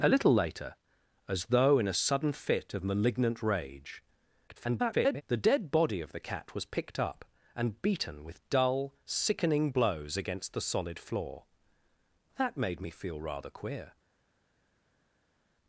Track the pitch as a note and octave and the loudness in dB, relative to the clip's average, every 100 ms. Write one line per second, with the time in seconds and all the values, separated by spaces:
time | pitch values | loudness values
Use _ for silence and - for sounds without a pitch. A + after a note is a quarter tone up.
0 | D3+ C4+ E3+ A2+ E2+ - C#2 - _ _ | 4 6 6 4 2 -4 -12 -12 _ _
1 | _ _ - F#2+ - B2 C3+ C#3 G2+ F2+ | _ _ -6 -4 2 4 6 4 4 0
2 | - C#3 D3+ C#3 - G2+ - G2+ F#2+ G2+ | 0 0 0 -2 -2 -2 -2 -4 0 2
3 | A#2 A#2+ A#2+ A#2 A2 F#2+ C#2 C#2 C#2 - | 2 2 0 0 -2 -2 -4 -12 -16 -18
4 | _ _ _ _ _ - B2 A#2 A#3+ F3+ | _ _ _ _ _ -8 -4 0 2 2
5 | F3 A3+ - A#2 G3+ C4 D#3+ D#3 D#3+ G2 | 2 0 -2 2 4 2 2 2 2 0
6 | D#2 - - F#2 - G2+ - - - - | -4 -8 -6 -8 -6 -8 -4 -4 -4 -4
7 | G2+ - - _ _ - A#2 G2+ G#3 G3 | -4 -4 -20 _ _ -4 -4 0 -2 0
8 | - D2 D#2 - _ C3+ B2+ C3+ C#3 _ | -4 -8 -12 -14 _ 2 2 0 -4 _
9 | - - - G3+ E3+ D3 D3+ C3 A2+ D#2+ | -8 -4 -2 0 2 2 2 4 2 2
10 | D2+ F2+ F#2 F#2 - A#2+ - G2 E2+ E2+ | -4 -4 -2 -6 -6 -6 -2 -2 -2 -8
11 | - G#2+ D#2 C2+ _ _ _ _ _ _ | -6 -4 -4 -10 _ _ _ _ _ _
12 | _ _ _ - B3+ D3 G#2 E2 F2 - | _ _ _ -4 -4 -2 -4 -2 -6 -8
13 | F#2 D#2 D#2 C#2+ C#2 - G#2+ C3 D#2 _ | -8 -6 -6 -6 -10 -10 -8 -8 -12 _
14 | _ _ _ _ _ _ _ _ _ _ | _ _ _ _ _ _ _ _ _ _
15 | _ _ _ _ _ _ | _ _ _ _ _ _